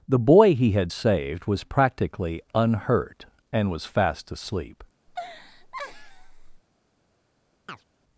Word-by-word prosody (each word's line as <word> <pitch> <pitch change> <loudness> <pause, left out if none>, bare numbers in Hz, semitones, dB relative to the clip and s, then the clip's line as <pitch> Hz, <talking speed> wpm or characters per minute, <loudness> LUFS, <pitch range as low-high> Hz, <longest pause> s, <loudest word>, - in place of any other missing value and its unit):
The 130 -2 +2
boy 180 - +7
he 120 -3 +2
had 95 -4 -1
saved 80 +2 -2
was 100 -2 -3
practically 95 -10 -2
unhurt, 115 -2 -1 0.3
and 105 -3 -1
was 80 -3 -8
fast - - -2
asleep. - - -10
110 Hz, 90 wpm, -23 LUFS, 90-130 Hz, 0.3 s, boy